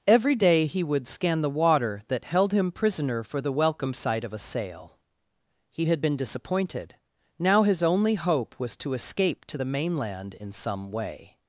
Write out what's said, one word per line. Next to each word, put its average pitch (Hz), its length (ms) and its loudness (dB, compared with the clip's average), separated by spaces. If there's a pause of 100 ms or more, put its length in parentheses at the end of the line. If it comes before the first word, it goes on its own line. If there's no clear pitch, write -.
Every 240 280 6
day 170 300 6
he 175 180 -2
would 143 240 0
scan 165 340 -2
the 147 80 0
water 139 580 2
that 127 180 -2
held 190 280 2
him 185 180 2
prisoner 143 520 -2
for 139 200 -6
the 139 100 -2
welcome 143 420 0
sight 113 300 -2
of 104 100 -8
a 107 60 -8
sail. 92 580 -8 (720)
He 160 180 -2
had 160 140 2
been 147 160 0
disappointed. 135 800 -4 (440)
Now 196 240 4
his 196 180 2
only 202 340 2
hope 156 440 -2
was 123 180 -6
to 139 160 -6
escape 160 520 -2
to - 120 -10
the 131 100 -4
mainland 131 720 -4
in 104 160 -10
some 98 400 -6
way. 95 460 -8 (120)